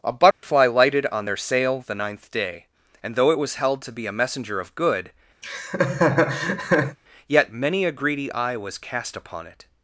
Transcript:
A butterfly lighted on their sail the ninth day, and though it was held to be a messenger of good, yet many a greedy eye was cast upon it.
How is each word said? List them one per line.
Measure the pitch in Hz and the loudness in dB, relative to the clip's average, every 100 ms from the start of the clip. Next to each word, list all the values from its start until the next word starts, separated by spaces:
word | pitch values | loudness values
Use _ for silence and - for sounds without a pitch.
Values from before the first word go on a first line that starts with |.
A | - | -4
butterfly | 123 180 - - 143 127 | 6 6 6 0 4 6
lighted | 120 135 143 139 | 6 4 4 -2
on | 107 | -4
their | 101 98 | -4 -6
sail | - 127 131 131 | -2 0 0 -2
the | 123 | -6
ninth | 101 104 104 _ | -6 -6 -8 _
day, | 113 95 85 _ _ _ _ | -6 -6 -8 _ _ _ _
and | 110 | -6
though | 117 135 | 4 4
it | 156 | 4
was | 139 | -2
held | - 135 135 | 0 -2 -2
to | 131 | -6
be | 120 110 | -8 -6
a | |
messenger | 104 123 139 107 101 | -2 -2 -2 -6 -6
of | 90 | -6
good, | - 165 101 90 _ _ _ - - - - 147 - 156 135 151 - - 190 - 160 139 - _ - _ | -2 0 0 -6 _ _ _ -14 -14 -10 -2 -2 2 2 4 2 0 -4 -4 2 2 2 -8 _ -20 _
yet | 147 - | 2 2
many | 113 139 190 180 | -2 -2 0 -2
a | |
greedy | 135 143 143 139 | -2 -4 -4 -6
eye | 120 123 120 | -4 -4 -4
was | 98 - | -8 -12
cast | - 123 - 95 | -8 -8 -8 -12
upon | - 85 85 | -12 -14 -14
it. | - - _ | -20 -20 _